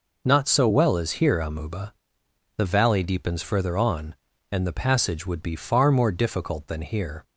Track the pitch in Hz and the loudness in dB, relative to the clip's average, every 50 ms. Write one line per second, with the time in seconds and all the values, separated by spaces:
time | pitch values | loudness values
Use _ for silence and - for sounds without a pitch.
0 | _ _ _ _ _ 127 135 147 143 - - - 131 110 101 131 170 156 98 85 | _ _ _ _ _ 2 2 2 4 2 2 4 4 4 4 4 4 4 2 0
1 | 82 80 - - 165 151 98 82 80 78 76 78 76 78 - 95 101 107 _ _ | -2 -4 -2 0 2 2 2 0 -2 -4 -6 -6 -8 -8 -8 -8 -8 -10 _ _
2 | _ _ _ _ _ _ _ _ _ _ _ - 104 90 98 101 113 120 107 98 | _ _ _ _ _ _ _ _ _ _ _ -2 -2 2 4 4 4 4 4 2
3 | 90 85 92 90 - 90 87 82 - - 107 98 92 90 85 92 117 117 87 78 | 2 0 -2 -2 -2 -4 -4 -4 -4 -2 -2 -2 0 0 0 0 0 0 0 -2
4 | 78 78 - _ _ _ _ _ _ _ 101 95 92 90 82 - - 131 131 123 | -6 -10 -12 _ _ _ _ _ _ _ -2 -2 -2 -2 -4 -2 0 0 0 0
5 | - - 85 80 - 92 87 80 - 85 80 - - - 117 123 139 147 139 127 | 0 -2 -4 -6 -4 -6 -6 -4 -4 -6 -6 -6 -4 0 2 2 4 4 4 4
6 | 123 110 90 87 117 - - 95 82 - 82 78 - - 80 80 - - - 107 | 2 0 0 0 -2 -2 -2 -6 -4 -4 -6 -6 -6 -8 -6 -6 -6 -4 -4 -4
7 | 92 76 73 76 - _ _ | -4 -4 -8 -12 -16 _ _